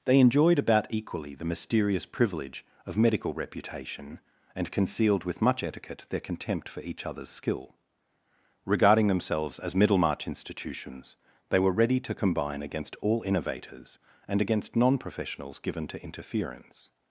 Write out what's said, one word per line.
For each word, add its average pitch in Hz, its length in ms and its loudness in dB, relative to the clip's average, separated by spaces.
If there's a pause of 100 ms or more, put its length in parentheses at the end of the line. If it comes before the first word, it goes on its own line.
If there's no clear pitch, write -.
They 131 140 6
enjoyed 143 380 6
about 110 320 2
equally 82 460 -6
the 82 100 -8
mysterious 98 600 0
privilege 90 600 -2 (200)
of 92 120 -4
medical 110 360 2
reputation, 73 880 -10 (360)
and 90 160 -4
concealed 101 520 0
with 90 180 -4
much 123 220 2
etiquette - 460 -10
their 87 100 -4
contempt 92 480 -6
for - 140 -12
each 85 240 -10
other's 69 240 -10
skill. 69 460 -6 (920)
Regarding 104 420 6
themselves 80 520 -2
as 85 160 -6
Middlemarch 92 520 4
institutions, - 880 -10 (340)
they 95 100 2
were 95 120 4
ready 113 280 2
to 113 160 -6
combine 73 460 0
against 76 400 -8
all 110 200 0
innovators, 73 760 -4 (280)
and 101 140 0
against 107 340 -2
non 123 220 4
professionals 73 600 -10
given 80 280 -6
to - 140 -10
interference. 80 880 -8 (200)